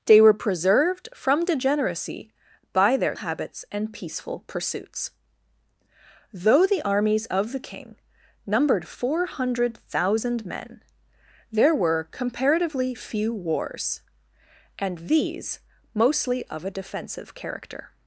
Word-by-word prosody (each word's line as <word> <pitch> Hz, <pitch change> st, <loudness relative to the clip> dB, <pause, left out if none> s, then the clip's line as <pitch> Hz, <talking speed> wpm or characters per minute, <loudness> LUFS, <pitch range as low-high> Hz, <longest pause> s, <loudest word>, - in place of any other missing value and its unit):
They 215 Hz, 0 st, +10 dB
were 220 Hz, -1 st, +10 dB
preserved 215 Hz, -, +2 dB
from 300 Hz, -, +2 dB
degeneracy 265 Hz, -, -1 dB, 0.4 s
by 200 Hz, +8 st, +5 dB
their -, -, 0 dB
habits -, -, -6 dB
and 210 Hz, +1 st, -3 dB
peaceful -, -, -7 dB
pursuits. -, -, -4 dB, 1.2 s
Though 220 Hz, -, +5 dB
the 385 Hz, -4 st, 0 dB
armies 215 Hz, +2 st, +2 dB
of 200 Hz, +4 st, -1 dB
the 270 Hz, -, -4 dB
King -, -, -13 dB, 0.5 s
numbered 250 Hz, +7 st, +2 dB
four 315 Hz, +9 st, -1 dB
hundred 245 Hz, -6 st, -1 dB
thousand 220 Hz, +4 st, -1 dB
men, -, -, -9 dB, 0.7 s
there 235 Hz, +9 st, +5 dB
were 160 Hz, -, +1 dB
comparatively 260 Hz, +2 st, 0 dB
few 220 Hz, 0 st, -3 dB
wars, 175 Hz, -7 st, -3 dB, 0.8 s
and 180 Hz, -4 st, -4 dB
these 315 Hz, 0 st, 0 dB, 0.3 s
mostly 250 Hz, +2 st, +2 dB
of 155 Hz, +2 st, -8 dB
a 195 Hz, -, -3 dB
defensive 195 Hz, 0 st, -8 dB
character. -, -, -9 dB
230 Hz, 115 wpm, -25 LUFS, 200-275 Hz, 1.2 s, They